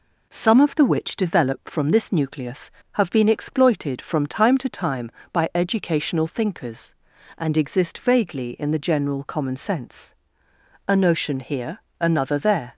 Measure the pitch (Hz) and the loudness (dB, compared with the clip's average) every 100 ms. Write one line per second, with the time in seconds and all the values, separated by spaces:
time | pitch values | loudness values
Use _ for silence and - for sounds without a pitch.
0 | _ _ _ - 226 233 285 - 262 131 | _ _ _ -2 4 6 6 4 2 2
1 | - - 175 180 131 135 - - 143 214 | -2 -4 0 2 2 -2 -6 -2 2 2
2 | - 170 139 - 123 131 - - _ - | 2 -2 -2 -4 -10 -10 -16 -20 _ -2
3 | 190 226 214 220 - - 254 208 151 127 | 0 2 2 0 -2 2 4 4 -4 -8
4 | - 156 147 - 220 262 - - 170 131 | -2 -2 -2 2 2 2 0 -4 -4 -4
5 | 120 _ - 175 165 175 175 214 - 156 | -6 _ -6 -2 -2 -2 -2 -4 -2 -2
6 | - 165 160 - 214 175 120 113 - _ | 0 -2 -2 -2 -4 -4 -12 -12 -18 _
7 | _ _ - - 160 156 143 190 175 - | _ _ -20 -6 -2 0 0 0 -2 -2
8 | - 254 196 131 120 - 147 156 175 151 | 2 2 0 -6 -8 -4 -2 -2 0 0
9 | 143 139 139 156 135 131 - 170 117 - | 0 -4 -4 -4 -4 -4 -4 -4 -6 -16
10 | - _ _ _ _ _ _ _ - 196 | -20 _ _ _ _ _ _ _ 0 2
11 | 185 165 - 135 - 135 120 208 _ _ | 4 2 -2 -6 -4 -6 -6 -10 _ _
12 | 165 160 139 147 214 180 120 | 0 2 0 0 0 0 -2